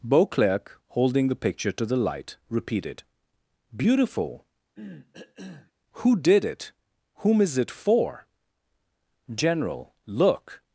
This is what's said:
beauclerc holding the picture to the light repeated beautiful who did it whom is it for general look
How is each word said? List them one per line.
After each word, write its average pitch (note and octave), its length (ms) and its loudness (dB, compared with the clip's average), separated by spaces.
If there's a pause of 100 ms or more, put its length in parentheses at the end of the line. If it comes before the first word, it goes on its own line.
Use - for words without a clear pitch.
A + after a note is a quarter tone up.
beauclerc A#2+ 760 2 (100)
holding C3 380 2
the C3 80 0
picture G2+ 360 -4
to A2+ 140 -4
the A#2 100 -2
light E2 420 -4 (120)
repeated G#2 540 -6 (720)
beautiful C3+ 720 -2 (1500)
who A#3+ 140 4
did F3 280 4
it - 280 -8 (480)
whom A3 200 2
is E3 160 2
it B2+ 140 0
for G3 560 -2 (1080)
general G#2+ 600 -2 (100)
look - 560 0 (140)